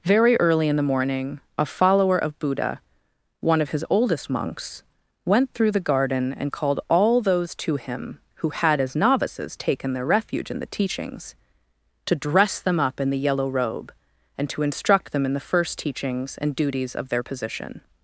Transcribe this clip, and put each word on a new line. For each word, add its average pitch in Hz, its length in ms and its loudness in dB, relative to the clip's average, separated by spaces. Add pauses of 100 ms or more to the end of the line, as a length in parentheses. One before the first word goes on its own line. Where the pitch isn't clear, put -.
Very 226 360 6
early 160 280 4
in 147 100 2
the 143 120 0
morning, 135 520 -2 (180)
a 147 60 2
follower 185 520 4
of 151 220 -2
Buddha, 123 420 -2 (580)
one 160 220 2
of 143 80 0
his 147 180 -4
oldest 202 440 0
monks, - 500 -6 (440)
went 233 280 2
through 220 160 2
the 190 220 0
garden 131 420 0
and 143 180 -4
called 143 280 -2 (100)
all 220 320 4
those 180 340 0
to - 200 -2
him 135 440 -6 (160)
who - 140 -2
had 151 320 2
as 131 140 -2
novices 170 600 0
taken 135 380 -2
their 127 120 -4
refuge 175 440 -2
in - 80 -4
the 71 80 -4
teachings, - 680 -6 (720)
to 175 80 4
dress 160 440 2
them 175 200 0
up 139 200 0
in 135 120 0
the 139 60 -2
yellow 139 300 0
robe 127 460 -4 (460)
and 143 100 -2
to - 140 -4
instruct 165 480 2
them 139 120 0
in 135 100 0
the 139 60 -2
first - 380 -2
teachings 131 640 -6
and 147 160 -2
duties 131 400 -2
of 127 140 -6
their 123 120 0
position. - 640 -8 (220)